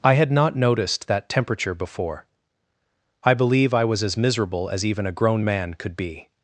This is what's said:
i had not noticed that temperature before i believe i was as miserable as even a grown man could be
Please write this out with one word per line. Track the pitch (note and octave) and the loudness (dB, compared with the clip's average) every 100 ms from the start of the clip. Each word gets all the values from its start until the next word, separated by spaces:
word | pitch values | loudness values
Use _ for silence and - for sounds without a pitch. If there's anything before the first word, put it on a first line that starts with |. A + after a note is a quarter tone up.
i | C3+ | 4
had | C3+ D3+ | 4 4
not | C#3+ D#3 | 2 2
noticed | C3 B2 A#2 F#2+ - - | 2 2 2 -2 -4 -2
that | G2+ _ | -4 _
temperature | - A#2+ A2+ G2 | -4 -2 -4 -4
before | F2 F2+ - E2+ D2+ _ _ _ _ _ _ _ _ _ _ | -6 -8 -6 -8 -8 _ _ _ _ _ _ _ _ _ _
i | B2+ | 2
believe | B2 B2 C3 C3+ | 4 4 4 4
i | A#2+ | 2
was | A#2 G#2+ | 2 0
as | G#2 G2+ | -2 0
miserable | B2 A2+ G2 F2+ F#2 | 0 0 -2 -2 -4
as | F#2+ | -2
even | G#2+ G#2 | -2 -2
a | G2 | -4
grown | F2+ A2+ A2+ | 0 0 2
man | G#2+ G2+ F2 | 0 -2 -4
could | E2+ G2 | -8 -10
be | F2 F2+ D#2+ - _ | -6 -8 -10 -20 _